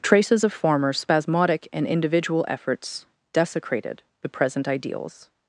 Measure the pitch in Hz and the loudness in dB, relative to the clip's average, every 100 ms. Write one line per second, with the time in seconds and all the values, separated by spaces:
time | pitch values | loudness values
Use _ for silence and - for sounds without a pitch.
0 | - 202 208 226 214 - 160 147 139 139 | 6 4 6 2 2 0 2 2 2 -2
1 | - 156 151 170 175 160 - 156 151 165 | 0 0 2 2 2 0 -4 -4 -2 0
2 | 156 170 170 165 - 127 - 123 - - | 2 0 0 -2 -2 -4 -4 -6 -6 -14
3 | - _ _ 160 165 165 - 113 - - | -18 _ _ -2 0 -4 -4 -6 -6 -12
4 | _ _ - - 131 139 139 135 135 - | _ _ -12 -2 -2 0 -4 -4 -4 -8
5 | - - - _ | -10 -14 -20 _